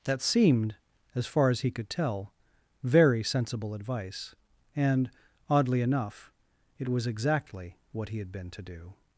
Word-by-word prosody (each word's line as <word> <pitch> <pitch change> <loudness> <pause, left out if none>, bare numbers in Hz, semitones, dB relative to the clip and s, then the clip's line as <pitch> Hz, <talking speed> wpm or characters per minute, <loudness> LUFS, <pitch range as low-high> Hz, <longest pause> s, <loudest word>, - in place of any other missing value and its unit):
That 135 -1 -1
seemed, 125 - +4 0.4
as 125 -1 -3
far 145 -4 +4
as 125 -3 0
he 130 - +1
could 115 -4 -9
tell, 105 - -4 0.5
very 130 -4 +6
sensible 110 -3 -3
advice, 100 -2 -7 0.4
and, 135 -3 +2 0.4
oddly 130 -4 +3
enough, 125 -3 -2 0.5
it 135 - -6
was 125 -1 -1
exactly 110 - -3
what 110 -2 -7
he 110 - -6
had 95 -3 -9
been 95 -2 -11
to 100 +2 -13
do. 90 +1 -15
120 Hz, 150 wpm, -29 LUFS, 105-135 Hz, 0.5 s, very